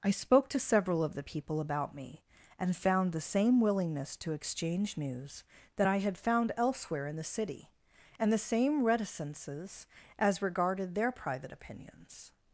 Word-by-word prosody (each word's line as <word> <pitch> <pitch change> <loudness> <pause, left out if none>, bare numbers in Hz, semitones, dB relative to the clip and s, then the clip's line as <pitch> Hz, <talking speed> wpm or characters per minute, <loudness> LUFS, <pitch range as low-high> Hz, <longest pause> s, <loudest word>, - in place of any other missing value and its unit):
I 200 - +2
spoke 260 +7 +5
to 275 - 0
several 195 -9 +3
of 155 - -2
the 140 - -7
people 155 +1 -5
about 145 -2 -3
me, 140 +2 -14 0.3
and 180 -1 -1
found 185 +1 +2
the 160 -1 -4
same 215 - +4
willingness 175 -10 0
to 160 - -6
exchange 170 +6 -3
news 135 -2 -7 0.3
that 200 - +3
I 195 +1 +3
had 195 -2 -1
found 235 +2 +2
elsewhere 165 - -1
in 150 - -7
the 160 - -6
City, 215 +6 -6 0.5
and 220 -1 +3
the 220 - +3
same 250 +6 +2
reticences 170 -7 -3 0.3
as 200 -2 +3
regarded 185 -1 -1
their 235 +4 +1
private - - -7
opinions. - - -17
190 Hz, 165 wpm, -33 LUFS, 155-220 Hz, 0.5 s, spoke